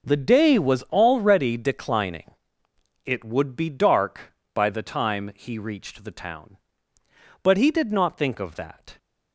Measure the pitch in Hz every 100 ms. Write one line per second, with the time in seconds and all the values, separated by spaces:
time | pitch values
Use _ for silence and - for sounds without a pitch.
0 | - 143 131 254 320 247 131 123 - 180
1 | 233 254 208 196 127 120 135 - - 113
2 | 95 85 - _ _ _ _ _ _ _
3 | - 123 110 120 143 123 165 135 196 117
4 | 98 - - _ _ - 104 104 101 147
5 | 113 104 101 - - 113 107 101 - -
6 | 104 - 87 80 87 95 _ _ _ _
7 | _ _ _ _ 190 190 285 320 233 208
8 | 175 - 139 110 92 82 80 - - -
9 | _ _ _